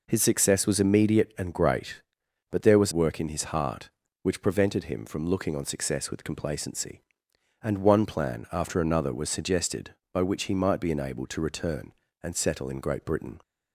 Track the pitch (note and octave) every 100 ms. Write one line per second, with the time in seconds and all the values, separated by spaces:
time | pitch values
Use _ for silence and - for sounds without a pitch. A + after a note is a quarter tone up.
0 | _ A2+ - - - G2 - G2 G2 G#2
1 | G#2+ A2 - - F2+ F2 D#2+ B1+ - -
2 | _ _ _ _ _ - A2 G#2 G2 E2
3 | D#2+ - D#2+ D2+ - D#2+ C#2 G#1 - _
4 | _ _ F#2+ - G#2+ F#2 G2 G2+ - A#1
5 | G#1+ D#2 E2 F#2+ - D2 C#2 - - C#2
6 | - - - D2+ D2 D2 - - - -
7 | _ _ _ _ _ _ A2+ G2+ G2 G#2
8 | G#2 - C#2 A#1 - F2+ E2 F#2 D#2+ E2
9 | C#2 B1 D#2 - D#2+ F2+ - A1+ G1+ _
10 | _ F#2 F#2 G2+ - F#2+ F#2 E2 F2 D2+
11 | C2+ B1 C2 - D#2 - F2 C#2+ G1+ _
12 | _ _ E2+ F2 F2+ D2+ C2 C2+ D2+ C#2
13 | - D#2+ B1 G1+ _ _ _